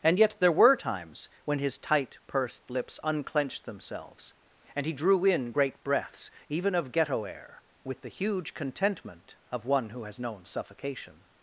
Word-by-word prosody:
And 165 +3 +5
yet 215 0 +5
there 180 -2 +6
were 245 - +9
times 85 - -4 0.2
when 145 -1 0
his 140 -1 +4
tight 145 -4 0
pursed 130 -3 -1
lips 125 0 0
unclenched 150 -2 -1
themselves - - -4 0.4
and 145 0 -2
he 160 - -1
drew 180 +6 +3
in 135 -11 +3
great 140 +2 0
breaths 140 0 -1 0.2
even 180 +6 -1
of 160 -8 0
Ghetto 145 -9 +1
air - - -13 0.2
with 130 -1 -8
the - - -9
huge 195 -3 -2
contentment 140 - -3 0.2
of 120 -2 -5
one 135 -4 +1
who 120 +2 -9
has 105 +2 -1
known 110 -7 -7
suffocation. 90 - -1
140 Hz, 170 wpm, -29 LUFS, 125-170 Hz, 0.4 s, were